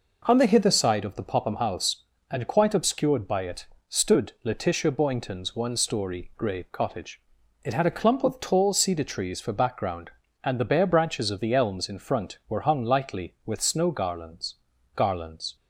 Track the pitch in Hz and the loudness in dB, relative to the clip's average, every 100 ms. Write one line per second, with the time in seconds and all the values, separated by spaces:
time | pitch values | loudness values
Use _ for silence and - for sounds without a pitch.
0 | _ _ - 247 240 220 196 - 120 107 | _ _ 4 6 8 6 6 4 2 2
1 | 104 - 98 127 123 104 113 90 - - | -2 -8 -2 -2 0 -2 -2 0 -4 -4
2 | _ _ _ 131 117 - 214 190 - - | _ _ _ -6 0 4 4 2 -2 0
3 | 147 135 98 101 92 90 - - _ - | 2 2 0 -4 -4 -10 -14 -20 _ -4
4 | - 180 107 _ 113 104 175 165 160 131 | 4 4 2 _ -4 -2 -2 0 -2 0
5 | 147 123 - 92 95 117 120 120 - 113 | 0 0 -6 -8 -8 -6 -4 -4 -2 -2
6 | 95 90 87 - 113 92 85 - 110 - | -2 -6 -10 -6 -4 -4 -10 -4 -4 -4
7 | - - _ _ _ _ 139 127 170 - | -14 -18 _ _ _ _ -6 -2 -2 2
8 | 220 262 - - - 180 196 185 - 170 | 2 4 0 -2 0 2 2 0 0 0
9 | 127 - 92 90 - 104 127 - 98 85 | -4 -4 -6 -4 -6 0 -2 0 -6 -6
10 | 85 - _ _ 143 123 110 147 190 170 | -12 -20 _ _ -4 -2 2 2 4 4
11 | 160 - 107 98 113 127 107 95 - 98 | 2 -2 -4 -2 2 2 2 -2 -8 -10
12 | - 127 90 - _ 87 143 151 113 135 | -2 -2 -2 -12 _ -2 0 0 2 0
13 | 135 98 87 _ - 107 - 156 175 139 | 0 -8 -8 _ -8 -2 -2 0 -2 0
14 | 92 85 82 85 - - _ _ _ - | -4 -4 -12 -12 -12 -12 _ _ _ -2
15 | 107 90 80 80 - - | 0 0 -6 -10 -14 -12